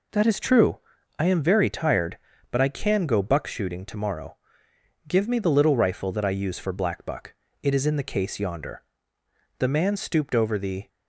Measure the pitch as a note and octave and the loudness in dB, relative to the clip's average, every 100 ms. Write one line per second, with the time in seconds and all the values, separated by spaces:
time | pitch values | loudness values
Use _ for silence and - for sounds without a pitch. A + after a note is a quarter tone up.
0 | _ G#3 A3 G#3 - B3+ A2+ - _ _ | _ 0 2 0 4 6 6 2 _ _
1 | _ - E3 F3+ D3 G#3+ A#2+ - D#3 G#2 | _ -2 0 2 2 2 2 0 0 2
2 | E2+ - _ _ _ A#2+ C3+ - G#3 G#3+ | 0 -6 _ _ _ 0 0 0 0 0
3 | E3 G#2+ G#2 D3 - - F#2+ F2+ F#2+ G#2+ | 2 0 2 0 -2 -6 -6 -6 -10 -6
4 | G#2 D#2+ D2 - _ _ _ _ _ _ | -4 -4 -10 -16 _ _ _ _ _ _
5 | - F3+ G#3 B3 F#3+ C#3+ D3+ C3 F#2+ F#2 | -2 0 0 0 2 4 4 4 2 0
6 | F#2+ G2+ G2+ G2 G2 F2 G2 F#2 F2+ E2+ | -4 -2 -2 -2 -4 -4 -6 -4 -4 -4
7 | - C2+ - _ _ _ C#3+ C3+ C#3 D3+ | -10 -10 -14 _ _ _ -2 0 0 -2
8 | - G#2 F#2+ - G2 E2 C#2+ - _ _ | -4 -4 -4 -4 -6 -4 -10 -12 _ _
9 | _ _ _ _ _ _ B2+ D3 F#3 G#3 | _ _ _ _ _ _ 0 2 0 -2
10 | - D#3 D3 A#2+ A2 G#2 G2 F#2+ - _ | -2 -2 2 0 2 -2 -2 -6 -10 _